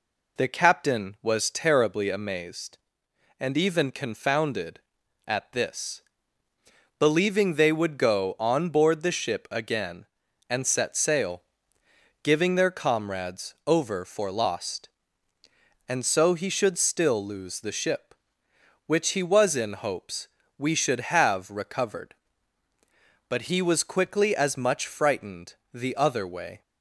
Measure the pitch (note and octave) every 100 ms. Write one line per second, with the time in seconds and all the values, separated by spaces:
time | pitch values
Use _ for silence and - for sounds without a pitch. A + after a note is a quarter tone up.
0 | _ _ _ - C3 - F3 F3 C#3+ A#2
1 | G2 G2+ A2 A2 - - D#3+ C#3+ A2 G#2
2 | G2+ G2 G#2 F#2 F2 - - _ _ _
3 | _ _ _ _ C3 C3+ F#3+ E3+ C#3 -
4 | B2+ G#2+ C#3 C#3+ D#3 G#2 E2 - _ _
5 | _ _ - G#2 _ A#2+ G#2+ - - -
6 | _ _ _ _ _ _ _ _ _ _
7 | D3+ D#3 G#3 G3+ G3 D3 D#3 D#3 E3+ C#3
8 | B2 G2+ F#2+ - A2+ C3 F3 D3+ D#3 D#3+
9 | F3 E3 - G2+ - A2+ A2+ A2+ F#2 F2
10 | G#2 _ _ _ _ B2 B2+ - A2+ -
11 | - D3+ F#2+ F2+ _ _ _ _ _ _
12 | _ _ D3 D3+ F3+ F3+ F#3 F3+ D3 A#2
13 | G2+ F#2+ F#2 F#2+ - _ - E3 A#2+ F#2+
14 | F#2 - G2+ G2+ A2 F2 - - - _
15 | _ _ _ _ _ _ _ _ - B2+
16 | A#2+ - E3+ E3+ F#3+ - G3 F3 - -
17 | D#3+ A2 G2+ G2+ F#2 - G#2+ - E3 D3
18 | _ _ _ _ _ _ _ _ - D#3+
19 | - G3 F3 G3+ G3+ C#3 G#2+ G2 A2 F2+
20 | - - - _ _ - C#3+ D#3+ - B2
21 | - E3+ C3 F#2+ F#2+ G2+ G2 - A#2+ E2+
22 | - _ _ _ _ _ _ _ _ _
23 | _ _ _ A#2+ A2+ F3+ F3 D#3+ - -
24 | F3+ G3+ G#3 - C#3+ C3+ B2 D3 - -
25 | D3 C3 G#2 F2+ F2 _ _ B2 B2+ B2
26 | D3 A#2+ F#2+ F2 F2 G2+ _ _